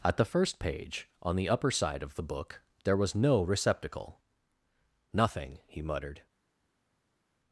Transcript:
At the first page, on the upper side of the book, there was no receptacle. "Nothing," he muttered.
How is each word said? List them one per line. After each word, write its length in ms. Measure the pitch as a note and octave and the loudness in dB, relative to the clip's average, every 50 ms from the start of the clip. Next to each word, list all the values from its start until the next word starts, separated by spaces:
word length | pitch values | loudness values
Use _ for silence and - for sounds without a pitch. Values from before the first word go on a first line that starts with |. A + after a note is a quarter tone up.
| - | 0
At 140 | F2 - | 0 2
the 80 | - A#2+ | 2 0
first 320 | - - F3 F#3+ - - | 2 4 2 2 0 -2
page, 520 | _ - F2 - F#2 - - - - - _ _ _ | _ -4 -4 -4 -4 -8 -10 -10 -10 -12 _ _ _
on 140 | - F2 F2 | -2 0 2
the 140 | F#2 F#2 E2+ | 2 2 2
upper 200 | A#2 - - C3+ | 2 2 2 -2
side 320 | - - G2 D#2 C#2+ C#2 | 0 0 -2 -2 -2 -4
of 140 | C#2 D2 - | -8 -8 -6
the 80 | - E2 | -8 -6
book, 400 | D2 D2 C#2 D2+ _ - - _ _ _ _ _ | -6 -6 -8 -8 _ -14 -20 _ _ _ _ _
there 120 | G2 G2 | 2 4
was 160 | G2 G2+ F#2 - | 4 2 2 2
no 300 | G#2 A#2 D3 C#3 G#2 F2 | 2 4 4 4 4 4
receptacle. 760 | E2+ G2+ - - A2+ G2 - - - - - - - - _ _ _ _ _ _ _ _ _ _ _ _ _ _ _ _ _ _ _ - | 2 0 2 2 2 0 0 -4 -10 -8 -10 -12 -12 -14 _ _ _ _ _ _ _ _ _ _ _ _ _ _ _ _ _ _ _ 2
"Nothing," 460 | G2 A2+ G#2+ - E2+ C#2 C2 C#2 - _ | 2 2 2 2 -6 -10 -10 -12 -18 _
he 160 | _ - E2 D2+ | _ -10 -8 -6
muttered. 400 | D#2 D2 C#2+ C#2+ C#2+ D2+ - _ _ _ _ _ _ _ _ _ _ _ _ _ _ _ _ _ _ _ _ _ _ _ _ _ _ | -4 -4 -4 -4 -8 -12 -14 _ _ _ _ _ _ _ _ _ _ _ _ _ _ _ _ _ _ _ _ _ _ _ _ _ _